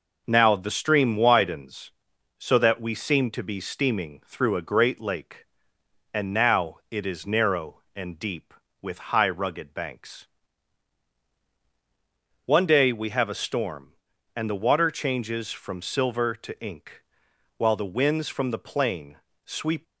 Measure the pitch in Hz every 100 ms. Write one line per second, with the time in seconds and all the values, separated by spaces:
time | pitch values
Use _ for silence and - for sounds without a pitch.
0 | _ _ - 117 113 101 101 - - 151
1 | 127 107 117 117 90 76 67 - - _
2 | _ _ _ _ - 123 117 113 117 107
3 | - 143 123 110 101 101 - - 139 104
4 | 80 73 _ - 120 95 80 104 120 -
5 | 107 87 - - _ _ _ _ _ _
6 | _ 107 98 104 120 104 82 - _ 110
7 | 98 85 98 110 110 90 78 - _ 98
8 | 90 80 107 85 _ - _ _ 98 87
9 | - 113 101 87 95 85 76 85 80 60
10 | - - - _ _ _ _ _ _ _
11 | _ _ _ _ _ _ _ _ _ _
12 | _ _ _ _ - 151 180 147 131 113
13 | 110 110 104 101 - 127 98 73 67 _
14 | _ _ _ 117 110 101 113 151 165 -
15 | 139 127 110 117 107 - - 92 - -
16 | 131 117 117 110 - - 110 80 - -
17 | _ _ _ _ _ _ 113 104 101 101
18 | 147 156 151 - 127 113 - 139 131 87
19 | 71 73 _ _ - - 151 165 _ _